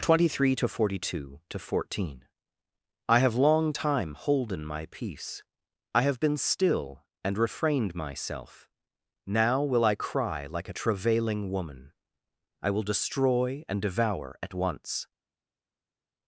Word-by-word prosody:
Twenty 165 0 +5
three 135 -2 +3
to 125 - +1
forty 100 -6 -1
two 70 +1 -8
to - - -6
fourteen 70 -10 -4 0.8
I 115 - +8
have 125 -2 +4
long 155 +4 +5
time 140 - -1
holden 115 - -1
my 75 +1 -6
peace; - - -8 0.5
I 120 - +7
have 140 -1 +1
been 150 +1 +2
still, 70 - +1 0.2
and 100 +1 -1
refrained 115 - +1
myself: 75 -5 -7 0.6
now 110 +7 +3
will 125 -5 +3
I 105 -1 +5
cry 75 -7 -3
like 85 +3 -6
a - - -8
travailing 110 -1 0
woman; 75 -8 -6 0.7
I 100 - +1
will 105 +2 0
destroy 125 +6 +1
and 100 +1 -2
devour 105 0 -1
at 95 - -7
once. 90 -4 -3
110 Hz, 135 wpm, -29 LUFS, 90-130 Hz, 0.8 s, I